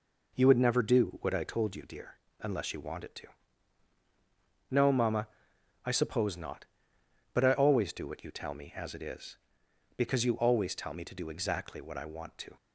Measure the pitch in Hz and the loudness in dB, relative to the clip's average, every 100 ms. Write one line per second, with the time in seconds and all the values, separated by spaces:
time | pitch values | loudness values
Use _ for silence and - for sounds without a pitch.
0 | _ _ _ - 131 127 123 120 110 123 | _ _ _ 4 8 8 6 4 6 6
1 | 95 - 95 90 80 117 107 82 67 76 | 4 0 -2 -2 -2 -2 -2 -4 -10 -12
2 | - - _ _ 110 90 - 78 71 87 | -12 -18 _ _ -4 -4 -4 -6 -6 -8
3 | - - - _ _ _ _ _ _ _ | -8 -12 -18 _ _ _ _ _ _ _
4 | _ _ _ _ _ _ _ 135 139 131 | _ _ _ _ _ _ _ 2 4 4
5 | 113 110 107 _ _ _ _ _ - - | 2 0 -4 _ _ _ _ _ -4 -2
6 | 120 - 107 87 76 69 - _ _ _ | 0 0 -2 -2 -10 -10 -18 _ _ _
7 | _ _ _ - 127 135 143 131 92 - | _ _ _ 2 2 4 4 4 2 -4
8 | 73 76 80 - 73 71 73 - 85 80 | -8 -8 -10 -8 -8 -8 -10 -8 -8 -8
9 | 78 65 - - _ _ _ _ _ - | -8 -8 -12 -18 _ _ _ _ _ -4
10 | 120 127 120 110 120 120 92 - - 80 | -2 2 0 2 2 2 0 -4 -8 -8
11 | 85 90 80 80 98 85 - - 71 71 | -10 -8 -8 -4 -2 -4 -6 -12 -10 -8
12 | 78 80 85 - - - _ | -8 -10 -12 -12 -16 -16 _